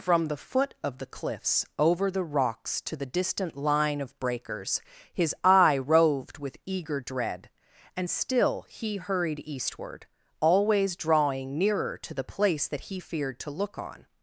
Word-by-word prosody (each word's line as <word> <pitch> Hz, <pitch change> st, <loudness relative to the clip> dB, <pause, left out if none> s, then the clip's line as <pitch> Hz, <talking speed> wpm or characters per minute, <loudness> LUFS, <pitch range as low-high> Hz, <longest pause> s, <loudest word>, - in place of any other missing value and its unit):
From 170 Hz, -3 st, +3 dB
the 150 Hz, -, -3 dB
foot 265 Hz, -, -1 dB
of 130 Hz, -, -3 dB
the -, -, -7 dB
cliffs, -, -, 0 dB
over 175 Hz, +6 st, +3 dB
the 190 Hz, 0 st, -1 dB
rocks 135 Hz, -8 st, -1 dB
to -, -, -5 dB
the 140 Hz, -2 st, -5 dB
distant 180 Hz, +4 st, -2 dB
line 150 Hz, 0 st, +1 dB
of 135 Hz, 0 st, -9 dB
breakers, 120 Hz, -5 st, -2 dB, 0.3 s
his 165 Hz, -4 st, +1 dB
eye 185 Hz, -5 st, +8 dB
roved 150 Hz, 0 st, +3 dB
with 140 Hz, -2 st, -7 dB
eager 170 Hz, -6 st, -3 dB
dread, 130 Hz, -1 st, -5 dB, 0.4 s
and 180 Hz, -1 st, -3 dB
still 255 Hz, +6 st, +1 dB
he 215 Hz, -2 st, -5 dB
hurried 180 Hz, -5 st, -2 dB
eastward, 145 Hz, -4 st, -6 dB, 0.3 s
always 195 Hz, +3 st, +4 dB
drawing 145 Hz, -5 st, +1 dB
nearer 210 Hz, -, 0 dB
to -, -, -9 dB
the -, -, -2 dB
place 185 Hz, -7 st, +1 dB
that 145 Hz, -, -7 dB
he 190 Hz, -1 st, -5 dB
feared 145 Hz, -8 st, -5 dB
to 150 Hz, -, -6 dB
look 200 Hz, +7 st, -4 dB
on. -, -, -10 dB
160 Hz, 160 wpm, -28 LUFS, 140-185 Hz, 0.4 s, eye